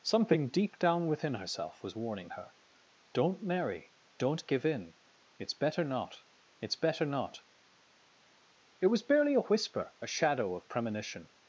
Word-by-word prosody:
Something 165 - +4
deep 195 +9 0
down 170 -1 +4
within 150 -3 0
herself 95 -6 -6
was - - -7
warning 110 -6 -6
her: - - -11 0.6
"Don't 180 +4 +2
marry, 180 -3 -3 0.2
don't 155 +6 0
give 135 -4 0
in. 115 - -1 0.4
It's - - -4
better 155 +5 +1
not, 130 -4 -4 0.4
it's - - -1
better 160 0 +1
not." 140 -3 -3 1.4
It 185 - +6
was 235 +1 +3
barely 290 0 +5
a 245 - +7
whisper, 210 0 0
a - - -7
shadow 145 - +2
of 90 - -10
premonition. 110 -3 -4
160 Hz, 145 wpm, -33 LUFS, 125-180 Hz, 1.4 s, a